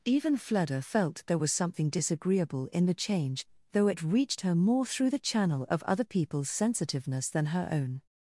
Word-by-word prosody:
Even 285 +4 +3
Fleda 180 - -1
felt 175 - -1
there 175 - +1
was 155 -2 +1
something 170 -4 0
disagreeable 165 -4 0
in 175 +1 +3
the 180 - +2
change, 145 -10 -2 0.3
though 205 0 +4
it 185 -4 0
reached 225 +13 +1
her 185 -2 0
more 230 +10 +4
through 260 +2 +1
the 285 +2 0
channel 180 - 0
of 160 - 0
other 195 +10 0
people's 150 - -2
sensitiveness 145 - -1
than 155 -1 0
her 180 +4 -2
own. 135 -4 -2
175 Hz, 180 wpm, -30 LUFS, 145-205 Hz, 0.3 s, though